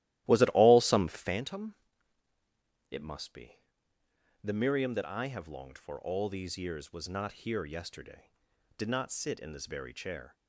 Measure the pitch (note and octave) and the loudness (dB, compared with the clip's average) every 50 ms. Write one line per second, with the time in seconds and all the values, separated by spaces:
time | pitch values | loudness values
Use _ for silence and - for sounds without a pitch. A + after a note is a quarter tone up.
0 | _ _ _ _ _ - A#2+ A2 B2 - - F#2+ G#2+ A#2 A#2+ A#2+ - - - G#2 | _ _ _ _ _ 6 8 8 8 6 8 8 10 12 12 10 8 6 4 4
1 | F#2 D#2+ - - - - F2+ G#2 C#3 - G3 G3 G#3+ A3 G3+ _ _ _ _ _ | 4 2 -2 -6 -4 -4 -4 -4 -4 -8 -10 -10 -10 -12 -14 _ _ _ _ _
2 | _ _ _ _ _ _ _ _ _ _ _ _ _ _ _ _ _ _ C2+ C2+ | _ _ _ _ _ _ _ _ _ _ _ _ _ _ _ _ _ _ -12 -10
3 | D2+ D2+ D2 C#2+ - - _ B1+ A#1+ A1+ - _ _ _ _ _ _ _ _ _ | -10 -10 -12 -12 -12 -16 _ -20 -20 -20 -20 _ _ _ _ _ _ _ _ _
4 | _ _ _ _ _ _ _ _ - G2+ G#2 G#2 A#2 C3+ C#3+ C#3 C3 B2+ A#2 G#2 | _ _ _ _ _ _ _ _ -6 -4 -2 0 0 0 0 0 -2 -2 -2 -4
5 | F#2 D2 F#2+ A2 B2+ C#3 C3 G2+ E2+ D#2+ D2 C2 C2+ C2 C2 - - - D2 - | -4 -4 -6 -6 -6 -6 -6 -10 -10 -10 -12 -12 -12 -14 -18 -18 -12 -12 -12 -8
6 | - E2 F2+ G2 G#2 G2+ G2 F#2+ F#2 F2+ - G2 F2+ F2 E2 D2+ D2 - - E2+ | -6 -4 -4 -2 -4 -4 -4 -6 -8 -8 -8 -6 -6 -6 -6 -8 -10 -12 -12 -12
7 | D#2+ F2 F2+ G2 G#2 G2+ - - - A2+ A2+ G#2 E2 D2 D2+ E2 F2 - - - | -10 -8 -6 -6 -6 -8 -10 -10 -8 -6 -4 -4 -4 -6 -8 -10 -10 -10 -14 -14
8 | - - - - - _ _ _ _ _ _ _ _ _ _ - - A#2 B2+ C3 | -16 -18 -20 -20 -20 _ _ _ _ _ _ _ _ _ _ -6 -4 -4 -2 -4
9 | - - - - - D3+ C3 - - D#2 D2+ C#2+ - - D2+ C#2 C2 B1 - - | -4 -6 -6 -6 -4 -6 -6 -6 -8 -12 -10 -10 -10 -8 -8 -8 -8 -10 -12 -10
10 | - F#2+ F2 D2 B1 B1 - _ _ | -8 -8 -8 -8 -10 -16 -20 _ _